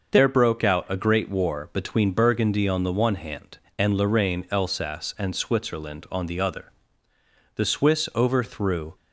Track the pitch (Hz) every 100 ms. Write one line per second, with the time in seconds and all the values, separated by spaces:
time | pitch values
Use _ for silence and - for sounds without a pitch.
0 | _ 131 135 131 120 117 107 90 - 95
1 | 110 110 - 95 87 73 76 98 - 113
2 | 101 92 117 117 107 104 101 92 90 92
3 | 113 95 80 73 _ - _ - 104 98
4 | 101 110 98 87 90 101 92 - 78 78
5 | - - 98 87 - 110 - 80 78 76
6 | - 92 85 87 95 - - _ _ _
7 | _ _ _ _ _ - 107 - 147 156
8 | - 117 123 131 117 - 98 87 80 -
9 | _